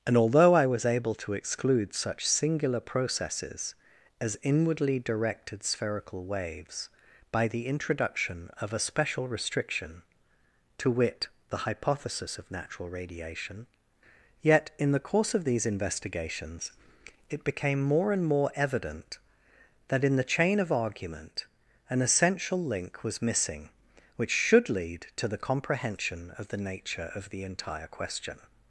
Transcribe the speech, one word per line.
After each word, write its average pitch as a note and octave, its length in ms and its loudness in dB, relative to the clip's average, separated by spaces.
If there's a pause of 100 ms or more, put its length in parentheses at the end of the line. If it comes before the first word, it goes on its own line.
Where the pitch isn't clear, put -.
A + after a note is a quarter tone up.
And A#2+ 120 6
although C#3+ 380 10
I D3+ 100 8
was B2 200 0
able A#2+ 300 2
to - 180 -4
exclude A2+ 600 2
such - 340 -4
singular C#3+ 520 0
processes - 960 -4 (440)
as A2+ 220 -2
inwardly D3 580 2
directed A2 640 -2
spherical G2+ 640 -4
waves E2+ 640 -6 (420)
by A2+ 160 2
the A#2 200 -4
introduction C3 840 -2 (100)
of G#2+ 140 -4
a A2 60 -2
special - 480 -2
restriction, F2 760 -4 (760)
to C3+ 100 2
wit A#2+ 380 2 (220)
the - 160 -4
hypothesis - 760 -2
of - 100 -18
natural F2+ 400 -10
radiation', F2+ 760 -10 (760)
yet D#3 380 6
in C#3+ 120 4
the C#3 80 4
course - 360 0
of F#3+ 80 2
these A#2+ 240 2
investigations F2+ 1040 -4 (580)
it D3 140 -8
became C#3 380 0
more D3+ 300 4
and F#3+ 140 2
more C#3+ 300 4
evident A#2 640 -2 (680)
that C3+ 140 2
in C#3 120 4
the C3 80 2
chain F#3+ 360 2
of F3 120 0
argument F#2+ 720 -4 (460)
an B2+ 100 2
essential F3+ 600 2
link G2 400 -4
was - 180 -4
missing D#2+ 480 -2 (460)
which A#2 160 -2
should - 360 6
lead E2+ 380 -4 (100)
to - 120 -4
the G2+ 100 -4
comprehension A2 1000 -4
of G#2 80 -10
the G#2+ 100 -6
nature F#2+ 560 -6
of G2 160 -10
the F#2+ 140 -8
entire D#2+ 440 -10
question. - 520 -8 (300)